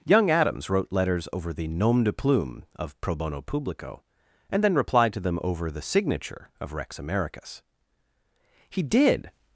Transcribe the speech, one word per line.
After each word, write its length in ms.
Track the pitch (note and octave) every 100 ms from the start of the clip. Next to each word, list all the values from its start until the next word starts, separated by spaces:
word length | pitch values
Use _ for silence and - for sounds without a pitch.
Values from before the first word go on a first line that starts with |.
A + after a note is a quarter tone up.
Young 280 | - G#3+ G3
Adams 360 | E3 C#3 - -
wrote 240 | F#2+ -
letters 360 | F#2+ F#2 F2+ E2
over 220 | F#2 E2+
the 140 | D#2 D#2+
"nom 360 | E2 A2 B2
de 80 | G#2+
plume" 540 | - C3+ B2+ C#2 A1+ -
of 240 | - D#2 _
Pro 120 | -
Bono 260 | D#2+ D#2+ C#2+
Publico, 600 | - D3 B2 E2 C2+ G#1+ _ _ _ _ _
and 140 | G3+
then 100 | G#3
replied 400 | E3 - B2 A#2
to 60 | G#2
them 200 | F2+ E2+
over 260 | F#2 E2 E2
the 120 | D2
signature 680 | - G3 G3 F2 - - - _
of 140 | D2+
Rex 240 | D2+ C2 -
Americus. 640 | C#2+ G2 D#2+ - - - _ _ _ _ _ _ _ _ _ _ _
He 140 | -
did 500 | C#3 A#3 C#4+ D#2+ - _ _